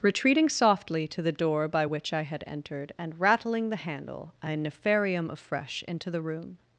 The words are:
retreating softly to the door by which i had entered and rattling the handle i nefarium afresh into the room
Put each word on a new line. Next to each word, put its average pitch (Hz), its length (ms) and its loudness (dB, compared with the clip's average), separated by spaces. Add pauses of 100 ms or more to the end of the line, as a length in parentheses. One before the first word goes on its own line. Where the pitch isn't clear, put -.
retreating 277 480 4
softly 185 580 2
to - 140 -6
the 165 100 2
door 156 360 2
by 156 180 2
which 151 300 -2
i 156 80 0
had 147 260 -6
entered 147 500 -8
and 160 220 -8
rattling 226 480 4
the 214 80 -2
handle 156 560 -8 (100)
i 156 140 -2
nefarium 180 760 0
afresh - 580 -8
into 170 220 -6
the 170 120 -2
room 160 380 -8 (180)